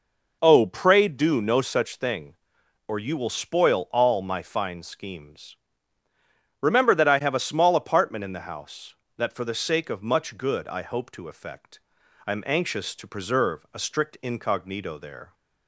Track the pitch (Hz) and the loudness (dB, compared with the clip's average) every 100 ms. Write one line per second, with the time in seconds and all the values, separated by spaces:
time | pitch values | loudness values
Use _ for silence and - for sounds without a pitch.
0 | _ _ _ _ 165 147 104 - 185 202 | _ _ _ _ 6 8 6 2 6 6
1 | 202 127 156 135 104 123 131 127 113 - | 4 0 0 2 2 0 2 -2 -4 -4
2 | 127 98 73 _ _ _ _ _ - 107 | -4 -4 -8 _ _ _ _ _ -8 -6
3 | 110 160 113 - - 170 170 101 - 120 | -4 -4 -4 -6 -4 2 4 4 0 2
4 | 123 104 95 92 - 110 95 87 82 - | 4 2 -2 -6 -4 -6 -4 -8 -14 -14
5 | 98 87 73 76 - - _ _ _ _ | -12 -12 -16 -20 -20 -20 _ _ _ _
6 | _ _ _ _ _ _ 143 233 247 165 | _ _ _ _ _ _ 2 4 4 6
7 | 147 139 143 127 - 156 175 170 - 165 | 6 4 2 -2 -2 4 4 4 2 0
8 | - 110 101 90 85 78 73 - - _ | 2 -4 -8 -8 -10 -12 -14 -18 -20 _
9 | _ - 117 - 117 113 - 165 160 104 | _ -6 -6 -4 -6 -4 -2 -2 -2 -8
10 | 110 147 - 95 131 107 78 90 - 120 | 0 -2 -2 -6 -4 -4 -6 -10 -6 -8
11 | 127 - 82 - 82 67 _ - _ _ | -8 -14 -14 -12 -14 -14 _ -20 _ _
12 | _ _ - 104 - 156 170 107 - - | _ _ -6 -6 -2 -4 -2 -6 -8 -12
13 | 104 104 95 131 107 80 _ - - - | -12 -10 -2 0 0 -4 _ -10 -6 -4
14 | 151 - 127 117 - 98 90 98 92 76 | -6 -8 -8 -6 -4 -4 -4 -8 -8 -12
15 | 73 65 - _ _ _ | -14 -16 -20 _ _ _